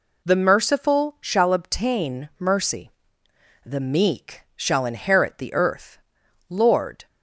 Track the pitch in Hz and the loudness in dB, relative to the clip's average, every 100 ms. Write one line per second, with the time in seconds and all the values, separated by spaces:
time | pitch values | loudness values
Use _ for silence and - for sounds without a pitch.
0 | _ _ 170 185 190 208 - 277 - 285 | _ _ 0 2 4 2 2 0 2 0
1 | 294 _ - 202 180 180 - - 240 240 | 0 _ -4 2 2 2 -2 -4 -2 -2
2 | 147 127 147 _ 185 196 - 98 - _ | -4 -6 -12 _ -2 -2 -2 -8 -14 _
3 | _ _ _ _ _ _ 120 139 131 147 | _ _ _ _ _ _ -8 -6 -2 2
4 | 202 117 - - _ - - 143 127 117 | 2 0 -10 -20 _ -10 -2 -2 -2 -6
5 | - 190 135 - 135 - 180 - - - | 0 2 0 -4 -6 0 0 -2 -18 -20
6 | _ _ _ _ _ 180 233 151 90 58 | _ _ _ _ _ 0 2 2 -2 -14
7 | - _ | -20 _